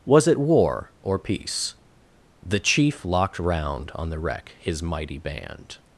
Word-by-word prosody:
Was 150 +4 +8
it 160 - +6
war 155 +3 +3
or 95 0 -1
peace? - - -3 0.7
The 100 +2 -1
Chief 145 -1 +4
locked 90 +2 0
round 80 -5 -3
On 80 0 -6
the 80 -1 -6
wreck 85 - -6
his 80 -1 -5
mighty 75 -4 -6
band. - - -11
90 Hz, 150 wpm, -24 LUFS, 80-135 Hz, 0.7 s, Was